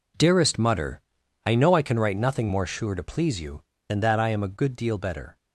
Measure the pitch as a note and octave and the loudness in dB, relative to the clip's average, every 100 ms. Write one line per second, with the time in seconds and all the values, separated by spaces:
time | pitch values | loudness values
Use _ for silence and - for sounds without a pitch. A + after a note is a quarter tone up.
0 | _ _ D#3 F#3 D#3+ - A2+ G2+ C#2 - | _ _ 4 6 2 2 0 0 -4 -8
1 | _ _ _ _ G#2+ A#2 D3+ F3+ C#3 A#2 | _ _ _ _ 0 4 4 4 2 0
2 | G#2+ G2 B2 C#3 A2 F#2+ F2+ - A2 F2+ | 0 0 -2 0 -2 -2 -2 -4 -4 -4
3 | E2 - E3 F#2+ D2 D2 _ _ _ G#2 | -6 -2 -2 -2 -8 -12 _ _ _ -2
4 | A2 A2 A2+ G#2+ G2+ G2+ C#3 B2 A#2 G#2 | 0 2 0 -2 -4 -2 -4 -2 -4 -4
5 | F#2+ D#2 C2 _ _ | -4 -8 -12 _ _